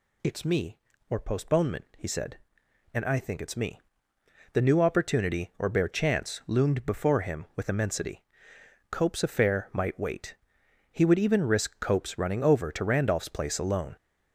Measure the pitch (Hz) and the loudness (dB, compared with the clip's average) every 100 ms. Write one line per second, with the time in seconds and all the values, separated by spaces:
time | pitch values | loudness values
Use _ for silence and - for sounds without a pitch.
0 | _ _ 143 - 160 170 85 - _ _ | _ _ -6 -4 -4 -2 -4 -12 _ _
1 | _ 110 - 101 - 160 156 - - _ | _ -6 -4 -6 0 0 2 -4 -12 _
2 | - - - - _ _ _ _ _ 120 | -6 -6 -6 -12 _ _ _ _ _ -6
3 | - 131 - 85 85 - 107 - _ _ | -2 -2 -4 -8 -8 -4 -6 -6 _ _
4 | _ _ _ _ _ - 127 160 170 175 | _ _ _ _ _ 2 4 4 4 2
5 | - 131 95 87 90 _ 101 107 87 - | 2 0 0 -2 -6 _ 0 2 0 0
6 | 151 95 - - - 117 143 131 110 104 | 0 0 -4 -12 -2 2 2 2 -2 0
7 | 151 139 92 78 - - - 101 104 - | 2 2 0 -8 -8 -8 -4 -2 -2 -2
8 | - - _ _ - - - _ _ - | -6 -8 _ _ -20 -20 -20 _ _ -2
9 | 170 - - - 104 98 - - 92 - | -2 0 -4 2 2 2 -4 -4 -4 -4
10 | 98 - - - _ _ _ _ _ - | -6 -6 -12 -20 _ _ _ _ _ 0
11 | 165 175 208 214 135 107 - _ - 98 | 4 6 4 2 2 2 0 _ 0 0
12 | - - 90 104 143 143 80 - 101 135 | 0 -4 -4 0 4 4 2 -4 0 2
13 | 123 85 - - 73 - 92 98 71 - | 2 0 -2 -6 -4 -2 -2 -2 -4 -12
14 | _ _ _ | _ _ _